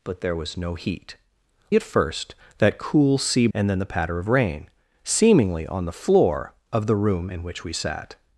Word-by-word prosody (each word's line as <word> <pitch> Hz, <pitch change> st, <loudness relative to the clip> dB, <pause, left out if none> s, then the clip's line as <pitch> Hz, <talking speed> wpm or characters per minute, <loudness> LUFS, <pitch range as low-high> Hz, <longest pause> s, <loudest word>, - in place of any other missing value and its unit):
But 95 Hz, -1 st, -9 dB
there 90 Hz, -2 st, -2 dB
was 80 Hz, +2 st, -7 dB
no 85 Hz, -1 st, -6 dB
heat; -, -, -8 dB, 0.6 s
at -, -, +5 dB
first -, -, -2 dB, 0.2 s
that -, -, +3 dB
cool 140 Hz, -3 st, +3 dB
sea 120 Hz, -2 st, +3 dB
and 100 Hz, -2 st, 0 dB
then 95 Hz, -, -1 dB
the 95 Hz, -, -3 dB
patter 85 Hz, -3 st, -4 dB
of 95 Hz, -, -8 dB
rain, 115 Hz, -, +1 dB, 0.3 s
seemingly 110 Hz, -, +4 dB
on 95 Hz, -1 st, -5 dB
the 85 Hz, -, -6 dB
floor -, -, +2 dB, 0.2 s
of 110 Hz, -2 st, -1 dB
the 110 Hz, -, +2 dB
room 100 Hz, -3 st, -1 dB
in 90 Hz, -2 st, -10 dB
which 90 Hz, 0 st, -10 dB
we 90 Hz, -, -9 dB
sat. 80 Hz, -, -6 dB
95 Hz, 195 wpm, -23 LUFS, 85-110 Hz, 0.6 s, at